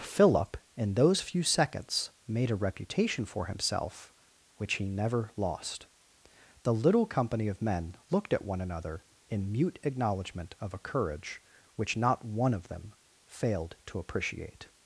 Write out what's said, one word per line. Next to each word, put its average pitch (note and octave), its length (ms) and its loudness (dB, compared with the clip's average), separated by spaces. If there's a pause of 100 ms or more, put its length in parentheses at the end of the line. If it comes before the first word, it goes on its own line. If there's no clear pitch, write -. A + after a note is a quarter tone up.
Philip - 560 4 (180)
in G#2 200 0
those D#3+ 260 6
few - 220 -2
seconds - 680 0 (160)
made A#2+ 240 2
a A2 40 2
reputation G#2 680 -2
for F#2+ 220 -4
himself - 680 -4 (440)
which G#2 180 -4
he G2+ 100 -2
never G#2+ 520 0
lost. - 500 -4 (760)
The A#2+ 100 4
little F3+ 320 6
company A#2 420 0
of G2 140 -2
men F2 340 0 (160)
looked G3+ 220 2
at - 120 0
one F#2+ 160 -2
another E2+ 420 -6 (260)
in G2+ 220 -2
mute C#3+ 320 0
acknowledgment G2+ 800 -2
of G2+ 120 -6
a F#2 60 -10
courage - 600 -4 (340)
which - 220 -4
not A#2+ 280 2
one A#2+ 280 2
of F#2 160 -4
them F2 260 -12 (320)
failed F#2 480 -2 (120)
to - 120 -6
appreciate. - 720 -6 (160)